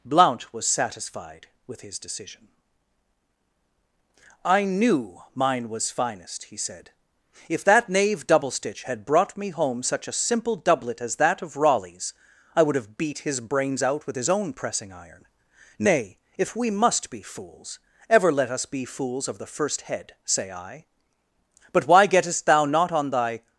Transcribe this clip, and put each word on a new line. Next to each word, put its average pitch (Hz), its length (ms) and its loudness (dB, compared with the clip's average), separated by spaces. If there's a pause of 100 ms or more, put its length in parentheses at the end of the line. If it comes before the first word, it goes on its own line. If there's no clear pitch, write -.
Blount 143 480 4
was 113 160 -8
satisfied 98 800 -6 (200)
with 117 140 -16
his 101 180 -14
decision. - 480 -16 (2000)
"I 190 200 4
knew 185 580 0 (140)
mine 127 340 -2
was 110 220 -6
finest," 110 540 -8
he 107 120 -18
said; - 340 -12 (560)
"if 160 180 -4
that 226 220 6
knave 190 380 0
Doublestitch 143 580 0
had 110 220 -8
brought 160 320 2
me 202 140 -8
home 135 340 -2
such - 240 -4
a 123 60 -10
simple 233 420 -2
doublet 123 460 0
as 117 160 -6
that 165 240 2
of 147 160 -12
Raleigh's, 104 560 0 (420)
I 170 60 4
would 147 140 4
have 107 200 -6
beat 151 240 -4
his 135 220 -6
brains 135 420 -2
out 143 220 -2
with 127 100 -8
his 127 140 -2
own 190 240 -2
pressing 110 380 -8
iron. 85 360 -20 (500)
Nay, 113 400 2 (200)
if 190 180 -2
we 233 140 -2
must 208 400 0
be 104 120 -12
fools, - 580 -16 (280)
ever 196 240 6
let 135 180 0
us 127 160 -6
be 131 200 -6
fools 131 420 -6
of 107 100 -8
the 110 80 -12
first - 360 -6
head, - 420 -10
say 98 260 -4
I". 95 360 -14 (880)
"But 143 140 2
why 185 180 10
gettest 175 400 0
thou 151 180 6
not 160 280 0
on 147 180 -2
thy 117 320 -2 (160)